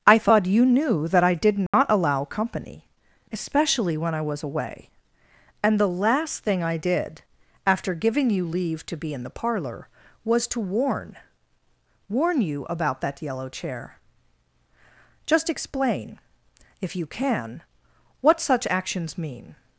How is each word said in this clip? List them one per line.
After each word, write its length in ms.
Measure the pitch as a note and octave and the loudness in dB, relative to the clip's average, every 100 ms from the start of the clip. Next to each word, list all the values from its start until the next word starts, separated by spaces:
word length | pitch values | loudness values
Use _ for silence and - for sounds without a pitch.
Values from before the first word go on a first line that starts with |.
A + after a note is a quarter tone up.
| - | 8
I 100 | A3 | 6
thought 300 | - A3 F#3 | 6 4 6
you 180 | G#3 | 4
knew 420 | B3+ B3 D#4 E3 D#3+ | 6 4 2 0 4
that 160 | F3+ | 4
I 120 | F3+ | 4
did 240 | E3+ G#3+ G3+ | 4 2 2
not 260 | F#3 A3 C#4 | 0 2 2
allow 380 | G3+ D#3+ C#3 | 2 2 0
company, 580 | C#3+ - A#3 - - D3+ _ _ _ _ _ | -2 -6 -6 -6 -10 -16 _ _ _ _ _
especially 680 | G#3 - C#4 D#4 - F#3 D#3 | -10 -2 2 2 0 0 0
when 180 | E3 | -2
I 60 | D#3 | -2
was 200 | D3+ D3 | -4 -4
away; 480 | D3 D3 B2 - - _ _ _ _ _ _ _ | -4 -4 -6 -10 -18 _ _ _ _ _ _ _
and 160 | G#3+ G#3+ | 2 4
the 80 | G3+ | 2
last 560 | F3+ G#3 C4 D#4+ - | 2 2 2 0 -4
thing 200 | - F#3+ | -2 0
I 120 | E3+ E3 | 0 -2
did, 440 | F3+ E3+ - D#3 _ _ _ _ - | 0 0 -2 -10 _ _ _ _ 0
after 260 | F#3+ - | 0 -2
giving 380 | E3+ A3 A#3+ C4 | 0 0 2 2
you 160 | G3 F3 | 0 0
leave 360 | F3 F3 D#3+ - | -2 -2 -4 -6
to 100 | D3+ | -8
be 160 | D#3 | -6
in 80 | C#3 | -6
the 80 | B2+ | -8
parlor, 600 | - A#3 A3 C3+ G#2+ - _ - _ | -6 -2 -2 -4 -8 -14 _ -20 _
was 220 | A3 A#3 A#3 | 0 0 0
to 120 | A#3+ | -4
warn 580 | G3 G3+ C#4 C#3+ F2+ - - _ _ _ _ _ _ _ _ | -2 0 0 -2 -6 -18 -20 _ _ _ _ _ _ _ _
warn 320 | A3 E4+ E4 | 0 0 2
you 240 | F3 C#3+ - | 0 -2 -6
about 340 | E3 D#3 C3 | -2 -2 -2
that 200 | D3 - | -6 -4
yellow 260 | D3 C3 C3 | -8 -6 -8
chair! 520 | - D#3+ B2 - - _ _ _ _ _ _ _ _ _ _ _ _ - | -8 -8 -8 -10 -18 _ _ _ _ _ _ _ _ _ _ _ _ 0
Just 240 | D4+ - | 0 0
explain, 680 | D4 - C4 C4 D#3 G#2+ A3 _ _ _ _ - _ | -6 -6 -2 -2 -2 -6 -16 _ _ _ _ -20 _
if 160 | F#3 F3+ | -8 -6
you 100 | D#3+ | -8
can, 560 | - C4+ F#3 A2+ C#3 _ _ _ _ _ _ | -4 -2 -2 -4 -14 _ _ _ _ _ _
what 180 | C#4+ E4+ | 4 4
such 260 | - B3 - | 2 0 2
actions 500 | F#3 - F#3 E3 - | -2 -2 -6 -6 -6
mean." 400 | D#3+ B2 - D3+ _ | -8 -10 -16 -20 _